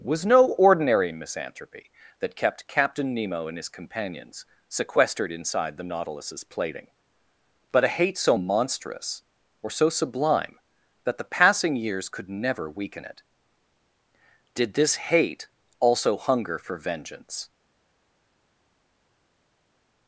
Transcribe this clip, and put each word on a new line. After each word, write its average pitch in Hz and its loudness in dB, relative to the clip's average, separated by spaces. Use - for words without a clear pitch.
was 156 -2
no 254 6
ordinary 143 6
misanthropy 78 -12
that 92 -4
kept - -2
Captain 139 0
Nemo 92 -4
and 82 -8
his 82 -10
companions 87 -10
sequestered 117 0
inside 82 -4
the 90 -10
Nautilus's 82 -8
plating, 82 -6
but 123 6
a 127 2
hate 185 0
so 127 4
monstrous 98 -2
or 107 -8
so 156 2
sublime 139 -2
that 123 -2
the - -10
passing 180 2
years 107 -4
could 95 -12
never 101 -4
weaken 85 -8
it. - -16
Did 117 -2
this 147 2
hate 139 0
also 120 2
hunger 104 -2
for - -8
vengeance? - -8